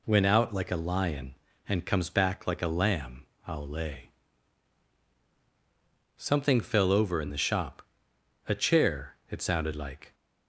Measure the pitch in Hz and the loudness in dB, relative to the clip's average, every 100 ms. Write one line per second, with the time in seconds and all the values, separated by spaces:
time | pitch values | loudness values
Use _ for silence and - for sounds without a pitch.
0 | - 104 98 107 117 98 90 87 85 92 | 4 4 6 4 2 -2 -2 -2 -2 0
1 | 92 73 65 - _ _ - 98 - 98 | 0 -2 -8 -14 _ _ -4 -4 0 -2
2 | 87 - 92 92 - 87 85 82 101 82 | 0 0 0 -2 -6 -4 -2 0 0 0
3 | 67 64 - _ - 78 73 78 80 71 | -6 -14 -20 _ -10 -8 -6 -6 -6 -8
4 | - _ _ _ _ _ _ _ _ _ | -16 _ _ _ _ _ _ _ _ _
5 | _ _ _ _ _ _ _ _ _ _ | _ _ _ _ _ _ _ _ _ _
6 | _ _ - 147 139 127 - 107 92 101 | _ _ 0 0 4 2 2 2 4 4
7 | 101 85 73 71 - 101 76 - _ _ | 2 -2 -4 -4 -2 -2 -4 -10 _ _
8 | _ _ _ _ - 104 - 165 113 73 | _ _ _ _ -6 -4 2 4 4 0
9 | 69 - _ 87 - 85 78 76 69 67 | -10 -20 _ -8 -2 0 -2 -4 -8 -12
10 | - _ _ _ | -20 _ _ _